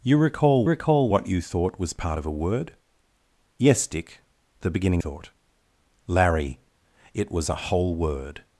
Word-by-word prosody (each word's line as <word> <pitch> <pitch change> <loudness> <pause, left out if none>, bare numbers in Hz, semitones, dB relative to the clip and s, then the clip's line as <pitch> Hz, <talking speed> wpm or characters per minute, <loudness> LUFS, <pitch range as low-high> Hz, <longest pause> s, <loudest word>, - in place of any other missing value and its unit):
"You 140 +3 +5
recall 150 -4 +4
recall 155 -6 +3
what 100 -1 +2
you 90 -2 -1
thought 90 +2 -3
was 90 -2 -4
part 80 -3 -4
of 80 0 -7
a - - -3
word?" 75 +3 -3 0.8
"Yes, - - +5
Dick, - - -10 0.4
the - - -2
beginning 90 -2 +1
thought." 85 - -7 0.7
"Larry, 80 -7 +2 0.5
it 105 - -4
was 85 -3 -2
a - - -1
whole 90 -1 -1
word." 75 -4 -5
90 Hz, 155 wpm, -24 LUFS, 80-105 Hz, 0.8 s, You